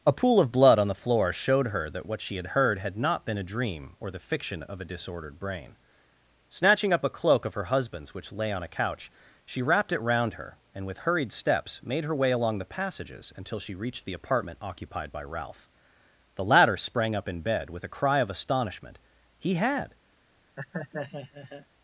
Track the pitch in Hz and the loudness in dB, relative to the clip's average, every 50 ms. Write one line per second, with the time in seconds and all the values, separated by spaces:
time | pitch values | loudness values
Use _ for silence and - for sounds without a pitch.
0 | _ 147 139 - - 247 240 208 156 120 117 127 135 131 117 104 104 101 95 - | _ 2 2 4 4 6 8 8 6 6 6 8 10 10 10 8 6 2 0 -2
1 | - 120 120 113 95 90 87 - - - 131 135 135 113 98 92 78 78 82 92 | 0 2 4 4 4 2 0 -2 2 2 2 4 2 0 -2 -2 -4 -2 -6 -8
2 | - - 110 104 - - 101 90 87 92 - 139 135 120 104 92 98 101 90 107 | -6 -6 -6 -6 -6 -6 -6 -6 -6 -2 2 2 4 4 2 0 -4 -6 -4 -2
3 | 131 160 170 - _ 117 107 101 95 87 101 117 127 107 85 76 139 123 90 _ | -2 0 -2 -2 _ -4 -4 -4 -4 -4 -4 -4 -2 -2 -4 -6 -10 -14 -14 _
4 | 120 98 87 90 - - 156 147 - - 101 82 73 - 101 92 92 78 90 82 | -10 -8 -8 -10 -6 -4 -4 -4 -4 -6 -6 -8 -8 -10 -8 -10 -8 -8 -8 -8
5 | - - 87 85 78 73 71 80 95 98 95 85 65 55 - _ _ _ _ _ | -8 -8 -8 -8 -10 -12 -12 -8 -6 -6 -6 -6 -10 -14 -20 _ _ _ _ _
6 | _ _ _ _ _ _ _ _ _ _ - - 175 196 208 - - 196 180 156 | _ _ _ _ _ _ _ _ _ _ -6 2 4 4 4 4 4 2 2 2
7 | - 135 - - - 165 143 120 - 107 - 104 92 87 127 135 127 113 - 80 | 0 -2 -4 0 4 4 4 4 4 -2 -6 -6 -2 0 0 0 0 -2 -8 -12
8 | 73 - - 95 - - 107 101 110 107 101 90 87 82 - - 120 95 82 - | -12 -10 -12 -12 -10 -10 -6 -4 -2 -2 -2 -4 -4 -6 -2 -2 -2 -2 -2 -6
9 | - - _ - - - - _ _ - - 131 123 135 170 202 208 - 175 - | -12 -20 _ -20 -20 -20 -20 _ _ -8 -4 -2 2 2 2 2 2 0 -4 -2
10 | 113 120 120 117 120 110 82 - 67 - - _ _ _ _ 98 95 95 92 - | 2 2 4 4 2 0 -2 -6 -14 -14 -16 _ _ _ _ -8 -6 -6 -8 -4
11 | - 165 175 170 135 101 - - - 151 127 80 - - - - - 113 127 160 | -2 0 0 0 0 -2 -4 -2 2 2 2 2 0 -4 -10 -10 -6 -4 -4 -4
12 | 156 151 160 135 135 131 127 120 117 113 107 101 90 - - - 196 190 - - | -2 -2 0 2 2 2 2 2 2 0 0 -2 -6 -8 -6 -6 -6 -6 -6 -8
13 | - - - - - - - - 95 - 117 104 - - 95 90 110 127 123 - | -10 -10 -10 -12 -12 -12 -10 -12 -8 -8 -8 -8 -6 -8 -8 -6 -6 -6 -6 -8
14 | - 98 90 85 - - 135 120 101 85 80 - 107 98 87 - - - - 92 | -8 -8 -8 -8 -2 0 0 0 0 -4 -10 -10 -10 -10 -8 -10 -12 -8 -6 -8
15 | 76 73 71 78 71 69 80 82 76 - - - - _ _ _ _ _ _ _ | -8 -6 -8 -10 -8 -6 -8 -8 -8 -8 -12 -18 -20 _ _ _ _ _ _ _
16 | _ _ _ _ _ _ _ - 95 101 131 170 170 123 98 - - - _ 123 | _ _ _ _ _ _ _ -6 2 6 8 8 8 6 4 -2 -4 -2 _ 0
17 | 113 113 107 101 - - 90 85 80 113 110 90 73 71 85 87 - 98 - - | 0 0 0 -2 -2 -4 -6 -4 -2 -2 -2 -2 -2 -6 -8 -10 -10 -10 -6 0
18 | 147 139 139 143 123 95 95 - - - 135 131 123 95 - - - 62 - - | 2 2 4 4 2 0 -2 -6 -2 0 0 0 0 -2 -6 -10 -14 -16 -18 -18
19 | _ _ _ _ _ _ _ _ - 175 190 165 202 254 285 262 - - - _ | _ _ _ _ _ _ _ _ -2 0 2 2 2 0 0 -2 -4 -8 -12 _
20 | _ _ _ _ _ _ _ _ _ _ _ - 139 _ - 165 143 - - 156 | _ _ _ _ _ _ _ _ _ _ _ -14 -14 _ -8 -8 -8 -6 -8 -8
21 | 135 139 - 143 139 - _ 143 139 - 143 147 151 _ _ _ | -8 -8 -10 -12 -14 -14 _ -20 -18 -16 -16 -18 -18 _ _ _